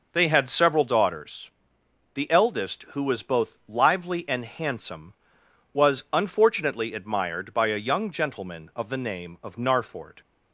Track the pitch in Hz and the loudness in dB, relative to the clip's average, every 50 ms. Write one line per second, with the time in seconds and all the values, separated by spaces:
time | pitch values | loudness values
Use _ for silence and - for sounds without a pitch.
0 | _ _ _ 165 175 156 156 147 131 127 - - 170 170 151 156 135 117 123 113 | _ _ _ 0 2 4 4 2 2 2 2 4 4 4 4 2 2 2 4 4
1 | 104 92 85 78 73 - - - - - _ _ _ _ _ _ _ _ _ _ | 4 2 0 -6 -14 -16 -16 -18 -18 -20 _ _ _ _ _ _ _ _ _ _
2 | _ _ _ 139 147 - 160 175 214 240 180 117 98 92 - - - - - 143 | _ _ _ -8 -2 4 4 4 4 4 0 -4 -4 -4 -8 -12 -14 -10 -6 -4
3 | 143 135 127 113 - - 131 120 113 - _ _ _ - 107 117 127 156 180 190 | -2 -2 -2 -2 -2 0 0 0 0 -2 _ _ _ -8 2 4 4 4 4 2
4 | 170 175 180 175 - - 131 123 120 110 - - 160 147 127 113 - - 87 80 | -4 -6 -6 -6 -4 -4 -6 -6 -6 -10 -10 -6 -4 -4 -4 -6 -8 -12 -12 -12
5 | 78 90 _ _ _ _ _ _ _ _ _ _ _ _ _ 139 147 147 139 131 | -14 -20 _ _ _ _ _ _ _ _ _ _ _ _ _ 4 4 4 4 0
6 | - _ - 165 202 185 - 214 214 226 - - 156 143 - 113 113 113 110 107 | -6 _ -2 -2 -2 -2 4 4 4 4 4 2 -2 -4 -2 -2 -6 -4 -6 -10
7 | 92 110 107 101 92 87 85 87 - - _ 117 113 110 107 107 104 120 139 185 | -6 -2 -2 0 0 -2 -4 -6 -8 -4 _ 0 2 2 0 -2 -2 -2 -2 -2
8 | 220 202 151 - 160 139 120 - 95 90 85 82 78 - _ - 110 104 131 131 | -2 -6 -4 -4 -4 -4 -4 -8 -10 -10 -10 -12 -14 -12 _ -8 -6 -6 -6 -6
9 | 127 113 98 87 87 85 85 _ - 104 - 117 120 131 131 127 110 - - 87 | -4 -6 -6 -6 -10 -12 -14 _ -16 -14 -10 -4 -2 0 0 0 -2 -4 -14 -16
10 | 78 78 - - _ _ _ _ _ _ | -16 -16 -20 -20 _ _ _ _ _ _